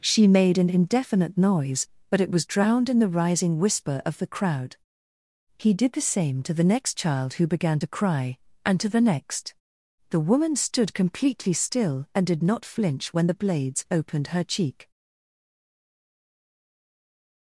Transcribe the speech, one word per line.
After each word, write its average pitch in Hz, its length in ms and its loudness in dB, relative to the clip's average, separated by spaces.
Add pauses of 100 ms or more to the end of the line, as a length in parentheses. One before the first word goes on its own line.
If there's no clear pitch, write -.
She 220 240 4
made 190 300 6
an 180 140 2
indefinite 180 680 0
noise, 165 500 0 (220)
but 196 100 0
it 185 120 0
was 175 160 0
drowned 233 420 0
in 247 80 2
the 226 100 4
rising 170 520 0
whisper 160 440 -2
of 160 140 -6
the 190 80 -4
crowd. 143 500 -4 (840)
He 214 160 4
did 247 180 0
the 302 80 -4
same 139 420 -2
to 165 120 -4
the 165 80 2
next 202 340 0
child 131 360 -2
who 175 120 0
began 156 340 0
to 156 80 -6
cry, 135 500 -2 (280)
and 190 140 2
to 220 80 -4
the 226 140 2
next. - 540 -2 (560)
The 165 100 0
woman 277 340 2
stood - 380 -2
completely 196 600 -2
still 151 600 -2
and 190 100 2
did 165 160 0
not 196 240 0
flinch - 480 -4
when 170 140 2
the 180 80 0
blades 151 560 -4
opened 156 380 -2
her 175 160 -4
cheek. - 440 -6 (2500)